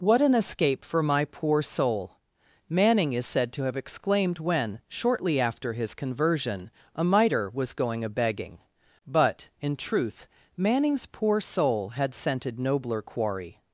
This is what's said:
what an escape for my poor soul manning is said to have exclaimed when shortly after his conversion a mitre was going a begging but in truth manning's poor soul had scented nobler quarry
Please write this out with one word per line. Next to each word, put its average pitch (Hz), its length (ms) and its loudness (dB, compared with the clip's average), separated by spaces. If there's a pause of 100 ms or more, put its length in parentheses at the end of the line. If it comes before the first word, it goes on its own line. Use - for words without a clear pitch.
what 214 180 6
an 277 140 6
escape 165 500 0
for 165 200 0
my 147 220 2
poor 151 360 0
soul 113 560 -2 (500)
manning 185 460 4
is 123 140 -2
said 123 260 0
to 139 100 -4
have 131 140 -2
exclaimed 185 600 -2
when 143 480 0
shortly 185 520 0
after 120 340 -2
his 117 200 -4
conversion 131 800 -2 (240)
a 160 80 -2
mitre 175 480 2
was 127 240 -4
going 117 280 -2
a 113 60 -4
begging 104 520 -4 (440)
but 139 440 0 (100)
in 147 160 -2
truth - 540 -4 (260)
manning's 262 500 0
poor 214 360 0
soul 117 480 0
had 131 240 -4
scented 131 440 -4
nobler 127 440 -2
quarry 98 580 -6 (140)